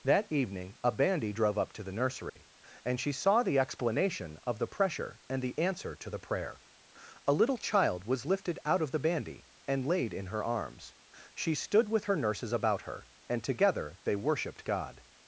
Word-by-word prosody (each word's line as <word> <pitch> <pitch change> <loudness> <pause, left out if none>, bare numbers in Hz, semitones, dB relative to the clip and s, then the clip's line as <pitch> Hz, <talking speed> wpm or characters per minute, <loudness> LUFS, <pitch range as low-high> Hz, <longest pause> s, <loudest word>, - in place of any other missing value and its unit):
That 210 -3 +4
evening 100 -10 -2
a 120 0 +3
bandy 135 - +2
drove 105 0 +2
up - - 0
to 105 - -9
the 95 +1 -8
nursery, 130 +2 -3 0.4
and 125 0 0
she 145 +2 0
saw 195 - +5
the 140 - +2
explanation 120 - 0
of 120 -3 -2
the - - 0
pressure 195 -4 -1
and 130 0 -2
the 125 +3 -4
answer 180 +2 -1
to - - -10
the - - -5
prayer. - - -5 0.7
A 140 - +6
little 250 - +4
child 185 - +2
was 130 +3 -1
lifted 185 -2 0
out 185 -3 +4
of 150 - -1
the 155 - 0
bandy, 160 +2 -2 0.2
and 135 -1 0
laid 170 -9 +1
in 95 - -6
her 105 +2 -3
arms. 120 -2 -4 0.4
She 160 - 0
stood 210 +8 +3
with 220 -2 +1
her 200 -1 +2
nurses 105 -5 -1
about - - +2
her, - - -10 0.2
and - - -1
together - - +1
they - - +1
worshipped 145 +7 -1
God. - - -3
135 Hz, 190 wpm, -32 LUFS, 110-175 Hz, 0.7 s, A